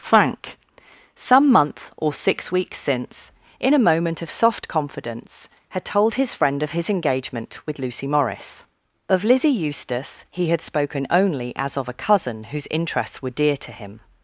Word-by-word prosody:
Frank, - - +3 0.6
some 270 +2 +7
month 150 -11 +3
or 155 -1 -1
six 145 - 0
weeks 185 0 -1
since, 125 -3 -2 0.3
in 275 +3 +4
a 250 -9 +4
moment 165 0 +1
of 165 - -5
soft 230 0 +1
confidence, 140 -6 -6 0.2
had 185 - -6
told 215 +2 +2
his 265 -1 +1
friend 140 +1 +1
of 150 - -3
his 170 +2 -3
engagement 130 - -2
with 150 - -5
Lucy 130 0 -4
Morris. 145 -3 -1 0.4
Of 190 0 +2
Lizzie 255 +7 +5
Eustace 145 - -2
he 180 -1 -2
had 165 -1 +1
spoken 145 -2 -2
only 165 -10 +1
as 135 +1 -2
of 135 -2 -3
a 125 +1 -8
cousin 125 - +1
whose 145 +6 -6
interests 165 -2 -2
were 130 - -4
dear 145 +2 +1
to - - -8
him. 105 0 -14
150 Hz, 170 wpm, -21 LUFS, 135-185 Hz, 0.6 s, some